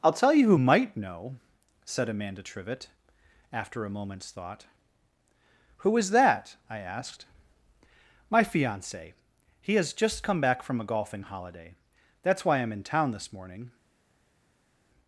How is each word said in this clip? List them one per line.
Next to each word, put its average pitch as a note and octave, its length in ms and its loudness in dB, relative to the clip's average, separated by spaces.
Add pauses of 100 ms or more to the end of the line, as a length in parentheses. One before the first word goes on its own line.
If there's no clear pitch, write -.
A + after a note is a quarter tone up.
"I'll D#3+ 100 6
tell C4+ 200 4
you C#4+ 140 8
who G3 100 8
might D#3 400 4
know," G2+ 460 -10 (420)
said A#2+ 260 -4
Amanda G2+ 320 -6
Trivett, G#2 460 -12 (640)
after A2+ 340 -8
a G2 60 -8
moment's G2 400 -10
thought. F#2 360 -14 (1080)
"Who G#3+ 200 0
is G3 140 0
that?" G#3 460 2 (120)
I A2 120 -8
asked. G2 440 -10 (1040)
"My A3+ 140 4
fiance. G2+ 720 -4 (440)
He G3+ 160 -2
has F3 200 0
just - 280 -2
come F#3+ 160 0
back B2+ 220 2
from B2+ 200 -4
a G#2+ 40 -8
golfing G#2 380 -4
holiday. F2 540 -14 (440)
That's F#3 240 0
why D3 140 4
I'm A2+ 140 -2
in G#2 100 -8
town D3+ 280 0
this - 220 -10
morning. F#2+ 380 -16 (1400)